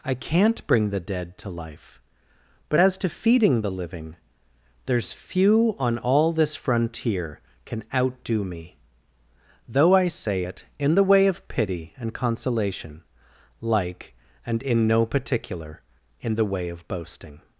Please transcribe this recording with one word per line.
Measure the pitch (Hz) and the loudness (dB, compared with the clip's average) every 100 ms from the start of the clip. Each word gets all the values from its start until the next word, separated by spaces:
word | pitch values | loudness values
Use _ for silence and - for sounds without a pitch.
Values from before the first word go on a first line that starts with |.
I | - | -4
can't | 127 - 165 214 226 | -6 0 2 2 0
bring | - 120 107 | 2 2 2
the | 95 | -2
dead | 87 92 87 - | -4 -6 -6 -10
to | 101 | -10
life, | 85 80 73 - - _ _ _ _ _ _ _ | -8 -10 -12 -20 -20 _ _ _ _ _ _ _
but | 156 | 4
as | 190 185 | 4 2
to | 180 | -4
feeding | - 226 247 208 120 | 0 2 4 4 2
the | 104 | 0
living, | 92 87 87 80 82 _ _ _ _ _ _ | -4 -6 -8 -10 -14 _ _ _ _ _ _
there's | - 123 - | -2 -2 -2
few | - - 185 190 220 233 - | -10 -6 2 4 4 2 0
on | 123 117 | -2 0
all | 120 139 160 | 2 2 2
this | 160 151 | 2 0
frontier | - - 117 117 - 123 95 82 73 _ _ | 0 0 0 0 -2 -2 -2 -4 -10 _ _
can | - 113 - | -10 -10 -4
outdo | 131 127 131 - 110 | -2 -2 -4 -4 -2
me, | 98 85 82 _ _ _ _ _ _ _ _ _ - | -2 -8 -12 _ _ _ _ _ _ _ _ _ -4
though | 117 165 | 2 4
I | 190 180 | 4 2
say | - - 95 | -2 -2 -2
it | 90 - - - | -4 -8 -20 -4
in | 143 175 | 0 2
the | |
way | 190 196 196 | 4 4 4
of | 175 _ | 0 _
pity | - 98 87 80 - | -4 -2 -4 -8 -8
and | 113 | -8
consolation, | 110 123 113 131 117 101 - 85 78 _ _ _ _ _ _ | -2 -2 -2 -2 0 -2 -4 -12 -16 _ _ _ _ _ _
like, | 110 107 90 90 - _ _ _ - | -2 0 -2 -8 -20 _ _ _ -4
and | 117 | -4
in | 135 117 110 | 0 2 4
no | 113 113 | 4 2
particular, | 135 - 120 - 90 78 78 _ _ _ _ | -2 -2 -4 -4 -8 -8 -14 _ _ _ _
in | 120 107 | -4 0
the | 107 | 0
way | 95 87 | 0 -4
of | 85 - | -6 -6
boasting." | 90 80 - 78 73 _ | -6 -6 -14 -16 -18 _